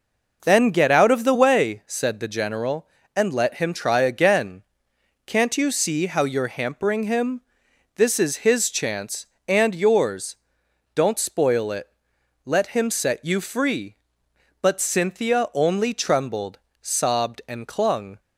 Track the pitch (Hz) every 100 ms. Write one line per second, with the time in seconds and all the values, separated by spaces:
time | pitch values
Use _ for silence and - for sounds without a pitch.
0 | _ _ _ _ - 208 240 170 139 143
1 | 214 247 233 247 262 247 123 107 _ -
2 | 123 110 110 110 107 110 120 151 _ _
3 | _ - 208 127 123 - 170 170 123 120
4 | 131 123 175 196 101 92 _ _ _ _
5 | _ _ - 220 240 - 285 247 - 151
6 | 180 160 143 135 123 - 123 139 202 214
7 | 214 233 247 254 _ _ _ _ _ -
8 | 233 214 160 - 220 240 - - 123 104
9 | 101 - - _ - 196 226 175 208 220
10 | 120 95 - - _ _ _ _ _ -
11 | 175 226 - - 139 117 107 101 - _
12 | _ _ _ _ - 165 196 240 226 -
13 | 139 120 156 190 - 233 277 170 101 _
14 | _ _ _ _ _ _ 185 190 - 185
15 | 180 - 226 240 233 143 160 190 233 233
16 | - 143 135 110 101 95 _ _ - -
17 | 135 120 117 117 - 120 113 - 220 131
18 | 98 101 _